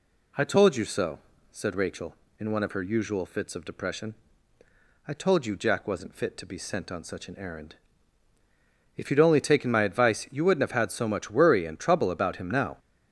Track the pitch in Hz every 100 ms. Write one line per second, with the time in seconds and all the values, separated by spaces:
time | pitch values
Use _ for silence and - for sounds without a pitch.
0 | _ _ _ - 139 190 202 123 101 -
1 | 87 71 _ _ _ - 107 92 92 -
2 | 82 _ _ _ 107 107 98 98 92 113
3 | 98 101 87 - 92 - 82 - 92 -
4 | 110 107 _ _ _ _ _ _ _ _
5 | - 151 190 185 113 95 113 95 - 90
6 | - - 104 - 90 92 - 98 85 87
7 | 78 87 - 90 95 80 78 - _ _
8 | _ _ _ _ _ _ _ _ _ -
9 | - 139 165 147 - 147 127 117 104 92
10 | 120 104 - 131 175 160 120 123 107 -
11 | 113 104 - 107 170 110 82 78 - 175
12 | 98 85 95 - 90 127 98 - _ _
13 | _